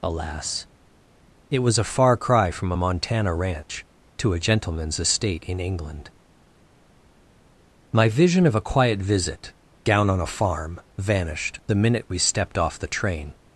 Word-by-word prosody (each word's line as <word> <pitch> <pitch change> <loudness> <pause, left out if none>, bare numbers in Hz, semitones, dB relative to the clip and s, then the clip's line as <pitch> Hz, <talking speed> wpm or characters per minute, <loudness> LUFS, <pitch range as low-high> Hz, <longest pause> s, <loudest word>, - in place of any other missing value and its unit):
Alas! 80 -1 -5 0.8
It 135 - +1
was 120 -3 +3
a 115 - +2
far 125 +2 +4
cry 110 -7 +3
from 90 +2 -5
a 90 - -2
Montana 90 +2 -1
ranch 85 -3 -6 0.3
to - - +1
a 85 - -3
gentleman's 85 -5 -1
estate 85 +1 +1
in 90 0 -6
England! 75 -5 -8 1.8
My 115 0 +6
vision 175 +9 +5
of 155 - +4
a 110 - +2
quiet 125 -6 +2
visit 95 -1 -2 0.3
"down 105 -1 +4
on 95 -1 +1
a 80 - -4
farm" 85 -5 -3 0.2
vanished 95 -6 -2
the 110 - +1
minute 115 +2 +2
we 90 - -5
stepped 80 - +2
off - - 0
the - - -8
train. 75 -4 -4
95 Hz, 150 wpm, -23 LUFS, 85-110 Hz, 1.8 s, My